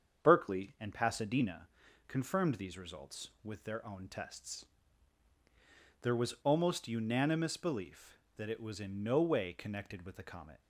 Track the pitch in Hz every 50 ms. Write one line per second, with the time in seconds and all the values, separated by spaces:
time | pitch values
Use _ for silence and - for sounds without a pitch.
0 | _ _ _ _ _ 151 170 - - - 95 92 98 - - _ 110 101 - -
1 | 117 113 - - 113 101 117 139 123 98 82 - - - _ _ - - - _
2 | _ - - 135 131 - - 190 185 165 120 98 101 92 87 95 90 85 87 76
3 | 69 - - - - - _ _ - 107 107 98 - 110 110 113 - 110 101 95
4 | 95 92 - 110 85 - - - - - - - - _ _ _ _ _ _ _
5 | _ _ _ _ _ _ _ _ _ _ _ - - - - - - - _ _
6 | - 123 120 117 123 120 - - _ 143 147 165 175 175 170 - - - 113 113
7 | 110 110 120 127 139 151 160 160 165 156 - - - 175 143 104 90 73 76 -
8 | - - - _ _ _ _ - 107 107 113 - 113 110 107 95 104 95 98 98
9 | 104 113 127 151 170 170 156 120 95 87 87 - - 110 101 101 98 - - 92
10 | 90 95 90 - 92 - - 87 78 78 69 - _